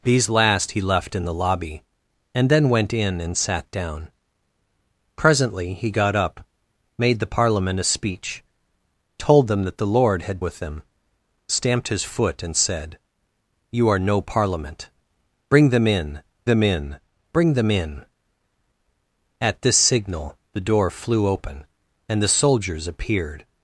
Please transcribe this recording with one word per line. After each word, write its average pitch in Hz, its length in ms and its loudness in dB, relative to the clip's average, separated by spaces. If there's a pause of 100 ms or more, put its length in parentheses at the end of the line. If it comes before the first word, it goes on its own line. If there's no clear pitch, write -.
These 123 260 2
last 110 420 2
he 104 100 -4
left 95 340 -2
in 90 100 -4
the 87 80 -4
lobby, 85 500 -4 (500)
and 127 160 2
then 147 200 4
went 113 240 2
in 98 280 -2
and 87 160 -6
sat 87 320 -4
down. 80 400 -8 (1040)
Presently 110 600 0
he 113 160 -4
got 101 240 0
up, 92 280 -2 (540)
made 120 220 2
the 107 80 -4
Parliament 98 520 0
a 92 40 -4
speech, - 600 -6 (760)
told 147 280 6
them 101 160 0
that 92 140 -6
the 107 100 -2
Lord 104 360 2
had 92 180 -6
with 87 180 -6
them, 76 240 -10 (680)
stamped - 420 -2
his 101 140 -2
foot - 380 -2
and 85 140 -8
said, 78 420 -4 (720)
'You 117 180 2
are 98 120 4
no 101 200 2
Parliament. 90 680 -4 (580)
Bring 143 220 6
them 117 160 4
in 78 360 -2 (240)
them 113 160 4
in! 78 380 0 (340)
Bring 165 220 2
them 110 160 2
in!' 82 340 -2 (1400)
At 113 220 -4
this 127 140 2
signal 90 600 -2 (140)
the 104 80 -6
door 104 280 2
flew 110 380 0
open, 76 380 -4 (440)
and 107 140 0
the 101 160 0
soldiers 95 480 0
appeared. 82 580 -6 (180)